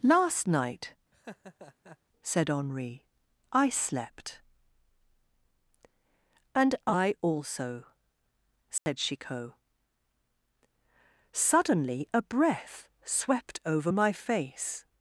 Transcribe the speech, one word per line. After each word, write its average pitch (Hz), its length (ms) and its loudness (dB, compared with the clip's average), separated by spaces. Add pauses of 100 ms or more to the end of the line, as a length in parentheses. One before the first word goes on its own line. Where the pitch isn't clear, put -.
"Last 330 440 4
night," 131 480 -2 (1300)
said - 260 0
Henri, 135 560 -4 (480)
"I 277 160 4
slept" - 720 -6 (2250)
"And 269 220 4 (100)
I 185 340 2
also," 139 640 -4 (840)
said - 260 -4
Chicot. 123 560 -6 (1800)
"Suddenly 151 800 2
a 233 80 2
breath - 680 -2 (160)
swept - 640 -4
over 156 260 0
my 208 220 2
face." - 760 -6 (140)